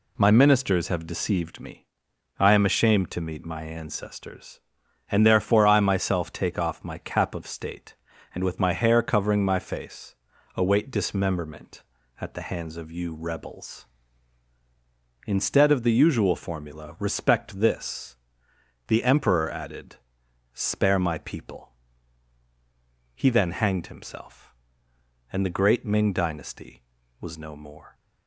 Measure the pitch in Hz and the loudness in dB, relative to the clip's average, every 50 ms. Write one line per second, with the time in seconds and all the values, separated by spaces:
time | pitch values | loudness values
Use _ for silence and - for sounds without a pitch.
0 | _ _ _ - 104 104 107 117 135 147 139 123 - - 95 87 82 - 92 82 | _ _ _ 2 4 6 8 8 8 6 6 4 2 0 0 0 0 -2 -4 -4
1 | 82 80 85 - - - 104 90 82 78 - - 64 65 - - _ _ _ _ | -4 -8 -8 -6 -2 -2 0 0 -2 -4 -10 -14 -14 -14 -16 -16 _ _ _ _
2 | _ _ _ _ _ _ _ - 98 101 107 101 101 98 - - - 110 107 101 | _ _ _ _ _ _ _ 2 4 6 6 6 4 2 2 2 4 4 4 4
3 | 92 - - 90 82 82 80 73 - 82 82 80 80 80 80 82 80 76 - - | 2 -2 -4 -6 -6 -6 -6 -8 -8 -8 -8 -8 -8 -8 -8 -8 -10 -10 -10 -12
4 | - - - - - - - - - - - _ _ _ _ _ _ _ _ _ | -12 -14 -14 -14 -14 -14 -16 -16 -20 -20 -20 _ _ _ _ _ _ _ _ _
5 | _ _ 107 101 107 110 110 107 - - 120 110 104 104 104 107 101 98 95 95 | _ _ 2 4 6 6 6 4 4 4 4 6 6 6 6 4 4 2 0 0
6 | - - 104 90 87 - - - 98 90 - - 85 85 - - - 87 - - | 0 0 -2 -2 -2 -4 -4 -4 -4 -2 -2 -2 -4 -4 -4 -6 -10 -10 -10 -10
7 | _ - - 117 95 - - 85 - - - - - - - - _ - - _ | _ -2 0 0 0 0 -2 -12 -10 -10 -12 -10 -10 -10 -10 -12 _ -20 -20 _
8 | _ _ _ - - _ - 95 92 92 90 - 98 90 85 - 117 113 117 117 | _ _ _ -20 -20 _ -6 -2 -2 -2 0 0 0 0 0 0 2 4 4 2
9 | 113 - - 104 98 104 104 104 98 95 95 92 - - 90 76 71 - - - | 2 2 0 0 0 2 0 0 2 0 0 -2 -2 -4 -8 -8 -8 -12 -16 -20
10 | - - _ _ _ _ _ _ _ _ _ - 92 92 101 104 104 - - 104 | -20 -20 _ _ _ _ _ _ _ _ _ -2 0 2 2 0 0 -2 -4 -4
11 | - - - 98 98 95 92 87 82 78 76 - - _ - - _ _ _ _ | -4 -2 -2 0 0 0 0 -2 -4 -8 -10 -14 -16 _ -20 -20 _ _ _ _
12 | _ _ _ - - 85 _ - 85 - 95 87 82 80 80 85 80 80 82 87 | _ _ _ -12 -12 -10 _ -10 -8 -6 -6 -6 -6 -8 -10 -10 -12 -10 -8 -6
13 | 87 85 80 78 80 82 82 78 76 76 76 - - - - - - _ _ _ | -6 -6 -6 -6 -6 -6 -6 -6 -8 -12 -14 -14 -16 -16 -18 -18 -20 _ _ _
14 | _ _ _ _ _ _ _ _ _ _ _ _ _ _ _ _ _ _ _ _ | _ _ _ _ _ _ _ _ _ _ _ _ _ _ _ _ _ _ _ _
15 | _ _ _ _ _ - 101 98 - - - 139 147 147 147 127 113 120 110 117 | _ _ _ _ _ -2 -2 0 -2 2 4 4 4 6 4 2 2 2 4 4
16 | 147 170 139 117 104 92 85 - - - 82 76 73 76 73 78 76 76 82 - | 4 4 4 2 2 2 2 0 -4 -8 -8 -8 -8 -12 -12 -12 -14 -14 -8 -4
17 | 101 98 - - - - 120 110 - - 104 95 107 113 - - - - - - | -4 -4 -4 0 2 2 2 2 0 -12 -4 0 2 2 2 0 -8 -12 -12 -12
18 | - - _ _ _ _ _ _ _ _ _ _ _ _ _ _ _ - 110 117 | -14 -18 _ _ _ _ _ _ _ _ _ _ _ _ _ _ _ 0 0 2
19 | 120 127 135 151 - 110 92 82 80 78 - 80 78 73 76 76 - - - _ | 2 2 0 2 2 2 0 0 0 -4 -6 -8 -10 -10 -12 -14 -14 -16 -20 _
20 | _ _ _ _ _ _ _ _ _ _ _ - - - - _ 107 98 98 95 | _ _ _ _ _ _ _ _ _ _ _ -10 -8 -8 -4 _ 2 2 2 2
21 | 92 87 82 78 _ - - 80 - - 71 - - _ _ _ _ _ _ _ | 2 0 -2 -4 _ -10 -10 -10 -10 -12 -14 -14 -16 _ _ _ _ _ _ _
22 | _ _ _ _ _ _ _ _ _ _ _ _ _ _ _ _ _ _ _ _ | _ _ _ _ _ _ _ _ _ _ _ _ _ _ _ _ _ _ _ _
23 | _ _ _ - - 131 113 113 92 87 87 - 110 101 95 92 82 - 90 - | _ _ _ 0 0 2 4 4 0 0 -2 0 0 0 0 -2 -4 -8 -16 -16
24 | - - - - - - - - - _ _ _ _ _ _ _ _ _ _ _ | -16 -16 -14 -14 -16 -18 -20 -20 -20 _ _ _ _ _ _ _ _ _ _ _
25 | _ _ _ _ _ _ - 95 95 92 87 - 95 101 117 - - 110 104 107 | _ _ _ _ _ _ -4 -2 -2 -2 0 2 4 4 4 4 2 0 2 2
26 | 107 104 92 95 87 82 78 76 73 - - - - - - - _ _ _ _ | 2 2 2 0 -2 -2 -2 -8 -12 -14 -14 -14 -16 -18 -20 -20 _ _ _ _
27 | _ _ _ _ 104 85 80 80 78 78 76 73 76 73 76 - - - _ _ | _ _ _ _ -10 -10 -10 -10 -12 -12 -12 -12 -14 -16 -16 -16 -20 -20 _ _
28 | _ _ _ _ _ | _ _ _ _ _